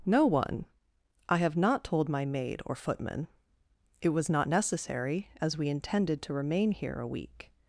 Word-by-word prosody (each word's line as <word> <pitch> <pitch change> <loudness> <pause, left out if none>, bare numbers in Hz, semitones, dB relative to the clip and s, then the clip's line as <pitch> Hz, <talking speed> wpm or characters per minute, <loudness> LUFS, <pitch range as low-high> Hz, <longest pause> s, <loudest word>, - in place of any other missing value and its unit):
"No 250 +11 +7
one. - - +2 0.6
I 175 - +6
have 170 -2 +2
not 215 +9 +4
told 160 -2 +1
my 140 -2 0
maid 135 -2 -3
or - - -4
footman. - - -4 0.7
It 170 - +4
was 160 0 +1
not 145 -3 +3
necessary, 175 - 0
as 155 0 0
we 150 -2 0
intended 155 +2 0
to 145 - -6
remain 165 +10 +2
here 185 - -5
a 120 - -5
week." 60 - -10
160 Hz, 170 wpm, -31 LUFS, 145-185 Hz, 0.7 s, No